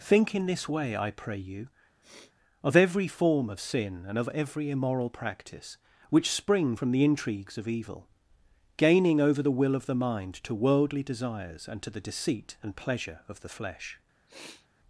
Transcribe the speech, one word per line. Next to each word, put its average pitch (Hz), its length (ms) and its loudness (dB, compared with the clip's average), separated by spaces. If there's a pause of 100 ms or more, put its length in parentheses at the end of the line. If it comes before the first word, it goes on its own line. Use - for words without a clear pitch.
Think 208 320 4
in 190 140 -2
this 180 200 -4
way, 147 300 -4
I 104 140 -2
pray 107 260 -10
you, 98 300 -12 (960)
of - 120 0
every 185 320 6
form 147 420 2
of 98 120 -10
sin 95 500 -4
and 107 80 -2
of 120 120 0
every 147 420 -4
immoral 131 400 -2
practice, - 680 -10 (320)
which 165 220 4
spring 165 440 2
from 120 200 -2
the 135 120 4
intrigues 120 540 0
of 107 80 -8
evil, 113 400 -8 (720)
gaining 165 440 6
over 143 220 4
the 135 140 2
will 135 180 2
of 135 120 -4
the 131 100 -2
mind 110 380 -2 (100)
to 120 100 -4
worldly 139 480 2
desires 113 640 -8
and 104 160 -10
to - 80 -10
the 104 100 -8
deceit - 600 -6
and 104 140 -8
pleasure 110 540 -8
of 104 100 -14
the - 100 -16
flesh. - 520 -12 (880)